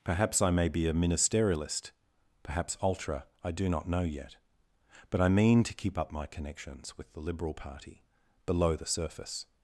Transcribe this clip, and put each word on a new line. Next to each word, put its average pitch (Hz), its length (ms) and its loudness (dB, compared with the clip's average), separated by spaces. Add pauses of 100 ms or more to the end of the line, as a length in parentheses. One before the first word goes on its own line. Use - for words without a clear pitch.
Perhaps 95 380 2
I 98 80 4
may 87 180 4
be 80 200 0
a 80 60 2
Ministerialist, 85 960 0 (500)
perhaps - 400 -4
Ultra, 87 460 -4 (160)
I 90 80 -4
do 92 180 0
not 80 180 -2
know 87 140 0
yet; 73 360 -6 (760)
but 92 100 0
I 92 80 6
mean 110 340 8
to - 120 -4
keep 98 200 -4
up 78 160 -4
my 76 140 -6
connections 71 720 -12
with - 160 -16
the - 60 -12
Liberal 80 340 -6
party 69 480 -14 (460)
(below 87 280 2
the 76 120 -8
surface). - 600 -6 (180)